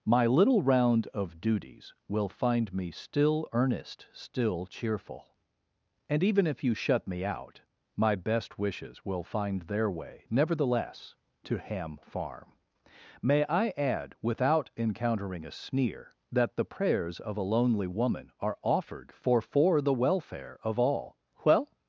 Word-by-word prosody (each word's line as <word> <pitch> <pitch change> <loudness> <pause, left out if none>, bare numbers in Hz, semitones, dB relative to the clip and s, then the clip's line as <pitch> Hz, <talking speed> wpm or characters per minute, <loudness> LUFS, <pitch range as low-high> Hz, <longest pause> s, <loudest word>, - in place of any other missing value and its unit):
My 120 +2 +5
little 190 - +6
round 125 -4 +5
of 90 -6 -5
duties 105 - -3
will 105 -1 -1
find 120 -2 0
me 95 -2 -3
still 150 - +1
earnest, 125 +2 -1
still 105 -8 -2
cheerful. 110 +2 -6 0.7
And 150 +3 +2
even 200 -3 +4
if 145 -3 -3
you 125 -3 +3
shut 120 +2 +1
me 90 -1 -4
out, 100 -3 -6 0.3
my 110 -1 +3
best 110 +5 -2
wishes 100 -1 -5
will 90 -3 -3
find 100 0 -3
their 105 +5 -1
way, 85 -3 -10
nevertheless, 140 -2 0 0.3
to - - -2
Ham 80 -8 -7
Farm. - - -9 0.7
May 145 +4 +4
I 185 +8 +1
add 140 -3 -1
without 130 +6 +2
encountering 105 -6 -2
a 75 - -12
sneer 130 -5 -3 0.2
that - - +2
the - - +1
prayers 85 0 -1
of 105 -2 -6
a 95 -2 -2
lonely 115 -3 +2
woman 115 +7 -2
are - - -2
offered - - -1
for 120 -2 +2
for 150 +5 +4
the 140 0 +2
welfare 140 +8 -1
of 110 +1 -2
all?" 120 - +1 0.3
"Well?" - - +6
115 Hz, 145 wpm, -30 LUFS, 100-135 Hz, 0.7 s, little